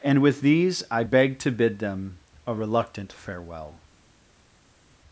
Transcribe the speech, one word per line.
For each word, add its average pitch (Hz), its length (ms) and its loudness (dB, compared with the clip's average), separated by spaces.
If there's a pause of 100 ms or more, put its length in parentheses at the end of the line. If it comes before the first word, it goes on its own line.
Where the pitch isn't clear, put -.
And 139 180 4
with 135 220 4
these 170 480 2
I 117 140 0
beg 131 400 2
to 143 100 0
bid 113 280 0
them 95 360 -6 (320)
a 120 80 -4
reluctant 110 580 -4
farewell. 82 680 -14 (1300)